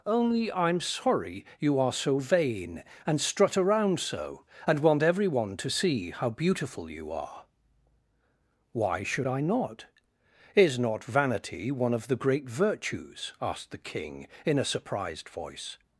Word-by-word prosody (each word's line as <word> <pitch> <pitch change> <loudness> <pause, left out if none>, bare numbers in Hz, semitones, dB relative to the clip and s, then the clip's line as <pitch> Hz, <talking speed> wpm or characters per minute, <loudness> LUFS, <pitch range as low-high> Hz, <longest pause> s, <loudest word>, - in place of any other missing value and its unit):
"Only 230 +1 +2
I'm 175 -1 +2
sorry 130 - -1
you 145 -2 +2
are 130 -2 +2
so 135 +1 +1
vain, 125 - 0 0.2
and 155 -3 +1
strut 195 +5 +3
around 195 -2 +4
so, - - -5 0.2
and 160 -2 +4
want 155 0 +5
everyone 160 - +2
to 135 - -5
see 130 - +1
how 120 +6 -2
beautiful 155 - -2
you 80 0 -11
are." - - -9 1.3
"Why - - -1
should 135 -1 -1
I 130 +1 -1
not? 205 - -1 0.7
Is 175 -11 +7
not 110 -3 -1
vanity 140 -2 0
one 125 -3 0
of 115 -1 -3
the 130 - +2
great 135 +2 0
virtues?" 195 - -2
asked - - -6
the - - -11
King, 70 -1 -9 0.2
in - - +2
a - - +1
surprised - - -4
voice. - - -10
140 Hz, 145 wpm, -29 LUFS, 120-185 Hz, 1.3 s, Is